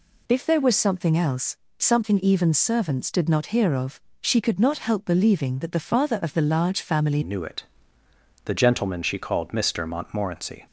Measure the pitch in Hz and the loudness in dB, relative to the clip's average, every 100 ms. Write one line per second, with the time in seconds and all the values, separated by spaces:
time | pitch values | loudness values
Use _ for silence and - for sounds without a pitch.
0 | _ _ _ 254 - 320 269 208 202 185 | _ _ _ -2 2 2 2 2 0 0
1 | 170 160 165 127 - - _ _ - 233 | 2 2 2 -2 -6 -10 _ _ 0 0
2 | - 202 196 190 170 156 - 233 170 131 | 2 2 4 4 2 2 0 -2 0 -4
3 | - - 156 156 - 233 202 135 131 - | -2 -2 0 0 0 0 2 0 -4 -8
4 | - - - 240 233 175 247 302 - 220 | -20 -10 0 0 2 2 0 0 -2 -2
5 | - 180 220 190 131 131 170 170 - 240 | 2 2 4 2 0 -4 -4 -4 0 0
6 | 294 208 165 170 151 160 175 185 - 156 | 0 -2 -2 0 0 2 0 -4 -2 0
7 | 151 147 90 101 80 - - _ _ _ | 0 0 -2 -6 -6 -12 -18 _ _ _
8 | _ _ _ _ - 95 123 120 98 90 | _ _ _ _ -6 2 2 2 -2 -2
9 | - 98 - 92 80 110 - - 82 85 | -4 -6 -4 -4 -2 -4 -4 -4 -6 -6
10 | - 107 98 85 - - - | -6 -4 -4 -6 -12 -14 -18